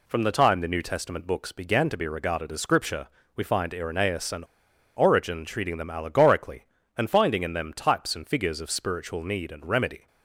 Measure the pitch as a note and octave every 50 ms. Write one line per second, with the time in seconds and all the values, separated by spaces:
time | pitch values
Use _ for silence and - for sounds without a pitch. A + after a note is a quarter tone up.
0 | _ _ - A#2 A2 G#2+ - - C#3 A#2 G2 F2 E2+ E2+ F2+ F2 - - F#2 F2
1 | - - F2 E2 E2+ F2+ F2+ D#2+ - - - - F2+ E2+ G2+ B2+ D#3+ D#3 A2 F2
2 | E2+ D#2 D#2 D#2 - F2+ E2+ D#2 D#2+ D2+ D#2 D#2 - - D#3+ D#3+ - - - D2+
3 | C2+ - _ _ _ _ _ - G#2+ - A#2 G2 F2 E2 F2 F2 E2+ E2 E2 F#2
4 | G2+ F#2+ F2 D#2+ - - - F2 E2+ _ _ _ _ _ _ _ _ _ _ -
5 | C#3+ F#3+ D3+ F#2 - - F2 D#2+ D#2+ - - A2+ G2 F2 E2+ D#2+ E2 E2 E2 E2
6 | D#2+ D#2+ D2+ C3+ D3+ D3 G#2 F2 - - C#2 C2+ _ _ _ _ _ _ _ -
7 | A#2 - - G3+ A3 E3+ A2 F#2 F2 E2 E2 E2+ D#2+ D#2 - - - D#3 C#3 -
8 | - - - - - - - D3 - E2 D#2 D2+ D#2+ - - - - G2 F2+ E2+
9 | - - - E2+ D#2+ F2+ G#2 G2 E2 D#2 D#2 D2 D2 D#2+ G#2+ B2+ A2+ D#2+ - -
10 | _ _ _ _